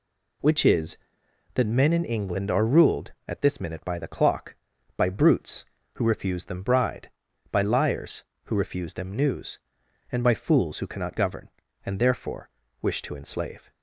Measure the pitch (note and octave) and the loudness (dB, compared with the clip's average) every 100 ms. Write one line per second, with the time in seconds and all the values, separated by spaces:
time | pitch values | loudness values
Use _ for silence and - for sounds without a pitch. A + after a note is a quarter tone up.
0 | _ _ _ _ D3 D#3 B2 F2 D#2+ - | _ _ _ _ 0 4 4 4 0 -8
1 | _ _ _ _ _ - A2 A#2+ D3 E3+ | _ _ _ _ _ -2 0 2 2 2
2 | - A2+ G2 F#2 G2 F#2+ A2 D3+ D3 D2+ | 0 -4 -2 -2 0 2 4 6 4 2
3 | F#2+ - - - C#3+ - E2+ D#2+ - F2 | -6 -16 -10 0 0 0 -6 -6 -6 -6
4 | - - D3+ C#2 - - _ _ _ - | -6 0 0 0 -10 -20 _ _ _ -2
5 | F#2 G2 D#3+ A#2+ - - - _ _ - | -2 4 4 4 0 -10 -12 _ _ -2
6 | A2+ G#2+ F#2+ F2+ - F2+ G2 B2+ G2+ - | 0 0 -2 -4 -6 -6 0 0 0 -6
7 | - _ _ _ _ G#2 G2+ B2 D3 E2+ | -18 _ _ _ _ 0 2 2 2 -2
8 | - - _ _ - G#2 F#2 F2+ E2+ - | -6 -12 _ _ -4 -2 0 -4 -6 -6
9 | F#2+ G#2 C#3+ E2+ - - _ _ _ _ | -6 -2 -2 -2 -8 -14 _ _ _ _
10 | _ B2 A#2+ A#2 - D3+ E2 - G2 - | _ 0 2 0 2 2 2 -4 -6 -4
11 | F2 - F#2+ C2+ - _ _ _ - G2 | -6 -2 -2 -4 -14 _ _ _ -6 0
12 | B2 B2 - A1+ - _ _ _ G#2 - | 0 0 -4 -8 -12 _ _ _ -2 -2
13 | - C#2+ C#2 - E2 - - _ | -8 -8 -6 -4 -6 -8 -20 _